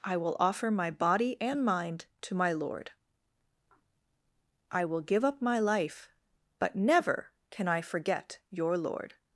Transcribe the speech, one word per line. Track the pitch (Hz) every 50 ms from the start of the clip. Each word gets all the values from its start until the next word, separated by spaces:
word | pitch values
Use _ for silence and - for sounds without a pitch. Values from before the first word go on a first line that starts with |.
| -
I | 196 185
will | 175 170 170 - -
offer | 175 185 196 - - 226
my | 214 196 175 165
body | 156 - 170 170 185 208 240 247 254 -
and | 226 247 277 285 262
mind | 220 185 175 170 170 165 165 - _ _ _
to | - - 196
my | 180 180 175
Lord: | 165 156 151 - - - - - - _ _ _ _ _ _ _ _ _ _ _ _ _ _ _ - _ _ _ _ _ _ _ _ _ _ _ _ _ _ _ _ _ _ _
I | - 180 175
will | 160 160 165
give | 151 - 196 214 254
up | 277 277 -
my | 240 240 240 226
life, | 214 208 214 208 165 156 - - - - _ _ _ _ _ _ _ _ _ _
but | - - -
never | 190 196 247 320 349 - 160 - - - - _ _ _ _
can | - - 196
I | 180 170 165
forget | 165 - - 170 151 190 180 147 - - - - _ _
your | 190 170 165 165 175
Lord! | 175 160 - - - - - - _ _ _ _